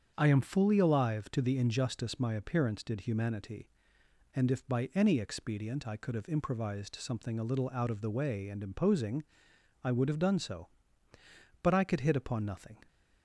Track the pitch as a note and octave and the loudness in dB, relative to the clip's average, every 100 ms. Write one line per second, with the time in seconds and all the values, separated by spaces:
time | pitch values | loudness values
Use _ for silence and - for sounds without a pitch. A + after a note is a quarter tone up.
0 | _ - D3+ C#3 - F#3+ G3+ G3+ F3 D3 | _ 2 6 6 4 2 4 6 6 6
1 | A#2+ A2 G#2 - B2+ C3 B2 A2 B2+ - | 2 -2 -2 0 0 2 2 2 -2 -2
2 | A#2 - A#2 A2 - E3+ B2+ G#2 - G#2+ | -8 -2 -2 -2 0 0 0 -2 -6 -6
3 | A#2 A2 A#2 A2 - G#2 - _ _ _ | -2 -2 -2 -4 -8 -14 -14 _ _ _
4 | _ _ _ - B2 C3 - B2 B2+ F#3+ | _ _ _ 0 0 0 -2 -2 0 2
5 | G#3+ C#3 G2+ - - G#2 G#2+ C#3 B2 G#2+ | 4 4 -2 -8 -6 -6 -4 -6 -6 -8
6 | - A2+ A2 D3+ - A#2 G#2+ G2+ G2 - | -6 -6 -2 -4 -2 -4 -4 -6 -8 -12
7 | - A#2 - A2+ A2+ C3+ C3 C3 A#2+ G#2+ | -6 -6 -4 -4 -2 -2 -2 -2 -4 -2
8 | A2 A2 D3 G2+ G2 G2+ G2+ - F#3 G3 | -4 -2 -2 -4 -6 -8 -8 0 2 2
9 | G#2+ C3+ - _ _ _ _ _ C3 B2 | 0 -6 -8 _ _ _ _ _ -2 0
10 | C3+ D3+ F#3 F#3+ - F2 F2 _ _ _ | 0 2 2 0 -2 -10 -12 _ _ _
11 | _ - - - - _ F3 F#3 F#3+ E3 | _ -20 -20 -20 -20 _ 2 2 2 2
12 | C3+ D#3 - A#2 G#2 F#2+ - A2 - _ | 2 2 0 -4 -2 -6 -12 -20 -20 _
13 | _ _ | _ _